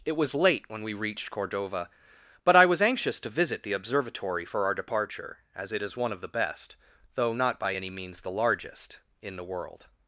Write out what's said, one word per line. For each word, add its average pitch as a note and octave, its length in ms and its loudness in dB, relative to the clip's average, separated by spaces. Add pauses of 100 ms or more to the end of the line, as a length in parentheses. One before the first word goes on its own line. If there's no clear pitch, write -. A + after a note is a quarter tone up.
It D#3+ 100 -2
was D3+ 200 0
late D#3+ 340 4
when A2 140 -10
we G#2+ 120 -4
reached G#2+ 360 -6
Cordova; G2 600 -2 (540)
but F3+ 120 8
I F3+ 100 12
was F3+ 160 2
anxious G#3+ 380 2
to A#2+ 100 -6
visit A2 320 0
the G2+ 120 -2
Observatory G2 720 -2
for G#2 200 0
our G2 80 2
departure, G#2 640 -4 (140)
as G2 180 -8
it G#2 120 -2
is G2+ 120 -8
one A#2+ 160 -2
of F#2 100 -6
the F#2 60 -8
best, - 480 -4 (380)
though A#2 200 0
not B2 260 0
by G2 160 -2
any F#2+ 180 -6
means F#2 300 -10
the F#2 100 -6
largest, G#2+ 680 -2 (220)
in G2 140 -10
the F2+ 80 -8
world. F2 460 -8 (180)